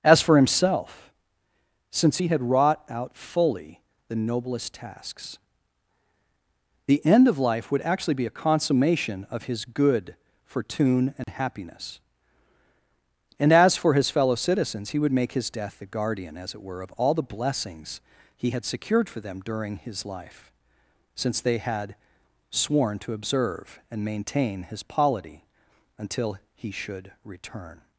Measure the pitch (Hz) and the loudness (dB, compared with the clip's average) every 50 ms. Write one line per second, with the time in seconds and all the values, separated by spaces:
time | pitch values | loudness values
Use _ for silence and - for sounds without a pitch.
0 | - 151 165 160 - - 156 143 131 123 - - 180 190 185 110 82 - - - | 6 6 4 4 4 4 6 6 6 4 4 0 2 0 0 -2 -6 -10 -18 -20
1 | - _ _ _ _ _ _ _ _ _ _ _ _ _ _ _ _ _ - - | -20 _ _ _ _ _ _ _ _ _ _ _ _ _ _ _ _ _ -4 2
2 | - 156 - - 185 165 170 143 123 120 127 131 139 151 156 - _ - 120 117 | 2 2 2 2 0 0 0 0 0 2 4 4 4 4 2 0 _ -10 -8 -8
3 | 123 131 _ - - - - 170 175 156 113 90 76 78 87 _ _ _ _ _ | -8 -10 _ -20 -20 -4 0 2 2 2 2 -2 -10 -16 -20 _ _ _ _ _
4 | _ _ 117 113 110 113 120 123 123 127 123 113 - - - - 123 104 92 - | _ _ -4 -2 -2 0 -2 -2 -4 -4 -8 -6 -8 -10 -12 -14 -16 -16 -16 -14
5 | - - - - - - - _ _ _ _ _ _ _ _ _ _ _ _ _ | -16 -16 -16 -14 -16 -16 -16 _ _ _ _ _ _ _ _ _ _ _ _ _
6 | _ _ _ _ _ _ _ _ _ _ _ _ _ _ _ _ _ - 160 185 | _ _ _ _ _ _ _ _ _ _ _ _ _ _ _ _ _ 2 2 4
7 | - 156 190 247 262 254 180 139 131 120 113 113 110 - 139 139 - 160 185 185 | 6 6 8 8 8 6 6 2 2 2 0 0 -2 -2 -2 -2 0 -2 -2 -2
8 | - - 147 131 123 107 _ - - 160 156 156 - - 143 123 135 160 175 - | 0 -2 0 0 -2 -4 _ -2 2 2 2 2 2 2 4 4 4 4 2 2
9 | - - 101 92 98 - - 117 - - 123 110 - - - - 143 143 131 110 | 0 -6 -6 -8 -8 -8 -8 -8 -6 -6 -6 -6 -8 -8 0 2 4 4 4 2
10 | 90 87 85 _ _ _ _ _ _ _ - 131 110 - - - 147 131 127 127 | -2 -6 -20 _ _ _ _ _ _ _ -6 -6 -6 -6 0 2 4 4 4 4
11 | 127 131 - - 131 - - - 135 123 _ - 95 82 - - - - - - | 2 0 -2 -6 -10 -10 -6 -6 -6 -4 _ -8 -12 -12 -14 -16 -16 -16 -16 -20
12 | _ _ _ _ _ _ _ _ _ _ _ _ _ _ _ _ _ _ _ _ | _ _ _ _ _ _ _ _ _ _ _ _ _ _ _ _ _ _ _ _
13 | _ _ _ _ _ _ _ _ 143 147 160 165 175 185 - - - 170 135 143 | _ _ _ _ _ _ _ _ 4 6 8 8 8 6 4 4 2 4 4 4
14 | 131 - - 147 135 131 123 113 - - 185 208 170 - - 104 101 - - 147 | 2 2 0 2 2 2 2 0 0 0 0 0 0 -4 -4 -10 -10 -4 -2 0
15 | 151 147 131 131 123 120 - 131 113 - - 117 104 101 - _ 104 95 - 110 | 0 2 2 2 0 0 -2 -4 -4 -4 -6 -8 -8 -8 -10 _ -16 -8 -6 -4
16 | 107 110 110 98 92 80 76 87 90 90 - 107 95 95 90 90 92 95 - - | -2 -2 -4 -4 -8 -12 -12 -12 -12 -12 -12 -12 -12 -12 -10 -10 -10 -12 -4 0
17 | 120 139 160 165 139 - - 104 120 135 131 - - 101 82 80 76 - - - | 0 0 0 0 -4 -6 -8 -4 -4 -4 -2 -4 -8 -10 -10 -14 -14 -14 -16 -16
18 | _ _ _ _ _ _ _ _ - 123 113 123 - - - 117 - - 214 233 | _ _ _ _ _ _ _ _ -4 -2 -2 -4 -6 -8 -10 -10 -2 2 2 2
19 | 226 - - 117 101 104 90 95 95 113 110 110 107 104 104 90 - 120 101 - | 2 0 -6 -12 -10 -10 -12 -10 -8 -6 -6 -4 -4 -6 -8 -8 -10 -12 -12 -10
20 | - 101 95 90 85 80 - - - _ _ _ _ _ _ _ _ _ _ _ | -10 -10 -10 -12 -14 -16 -20 -20 -20 _ _ _ _ _ _ _ _ _ _ _
21 | _ _ _ - - 127 110 - - 123 117 110 - 123 113 104 104 101 107 _ | _ _ _ -4 -4 -4 -4 -2 -2 -2 -2 -2 -2 -4 -4 -4 -6 -8 -12 _
22 | _ _ _ _ _ _ _ _ _ _ - - - - 147 147 131 107 104 101 | _ _ _ _ _ _ _ _ _ _ -4 -4 -2 0 2 2 2 2 -2 -6
23 | - - 113 107 107 - - 135 123 101 85 - - - - - _ _ 117 107 | -6 -8 -8 -8 -4 -2 0 0 0 0 -4 -8 -12 -16 -20 -20 _ _ -8 -6
24 | 104 107 107 107 104 - - 143 135 110 98 95 87 - 110 - - _ - - | -6 -4 -6 -6 -8 -2 -2 0 0 0 -4 -8 -10 -10 -12 -12 -12 _ 0 2
25 | 147 147 123 98 78 78 73 73 _ _ _ _ _ _ _ _ _ _ _ - | 2 2 2 -2 -6 -12 -18 -20 _ _ _ _ _ _ _ _ _ _ _ -12
26 | 107 101 - - 120 107 98 98 _ _ _ _ - 107 98 - - - 98 95 | -10 -8 -4 -4 -4 -4 -4 -8 _ _ _ _ -10 -10 -10 -10 -10 -10 -12 -12
27 | 92 98 - _ _ 113 92 87 - - - 110 90 82 82 82 _ _ _ | -14 -18 -20 _ _ -16 -16 -16 -16 -14 -12 -12 -12 -12 -18 -20 _ _ _